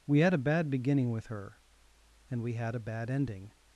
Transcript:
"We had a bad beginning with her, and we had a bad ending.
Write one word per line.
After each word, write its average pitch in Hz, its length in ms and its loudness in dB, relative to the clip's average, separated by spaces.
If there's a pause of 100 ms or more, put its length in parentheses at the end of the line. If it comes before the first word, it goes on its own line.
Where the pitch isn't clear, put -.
"We 147 140 6
had 180 120 6
a 165 60 2
bad 147 320 0
beginning 131 400 2
with 113 160 -4
her, 104 320 -12 (720)
and 120 100 -2
we 117 120 -4
had 113 200 -4
a 123 60 -4
bad 113 320 -6
ending. 113 400 -4 (240)